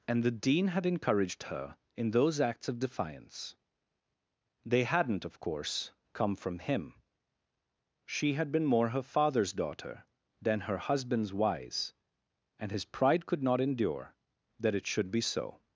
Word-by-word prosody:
And 120 0 +2
the 120 - +4
Dean 135 - +3
had 190 0 0
encouraged 105 - +1
her 70 +4 -8 0.2
in 115 -2 -1
those 145 +6 +4
acts 120 -4 -1
of 125 -3 -3
defiance. 120 - -6 1.1
They 120 +2 +4
hadn't, 120 - +1
of - - -11
course, - - -3 0.2
come 100 -2 0
from 90 -2 -6
him. 90 - -3 1.1
She 145 -1 +1
had 150 0 -1
been 160 +1 +2
more 115 -4 +4
her 135 +3 -1
father's 135 -5 +2
daughter - - -6 0.4
than 110 -2 +1
her 95 -1 -2
husband's 120 -5 0
wise, 95 - -1 0.7
and 105 -2 -6
his 105 -3 -2
pride 135 - +3
could 175 - -1
not 125 -1 +3
endure 130 -3 -1 0.4
that 110 -2 +2
it 100 - -2
should 100 -3 0
be 115 - +2
so. 115 - -2
120 Hz, 150 wpm, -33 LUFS, 105-140 Hz, 1.1 s, the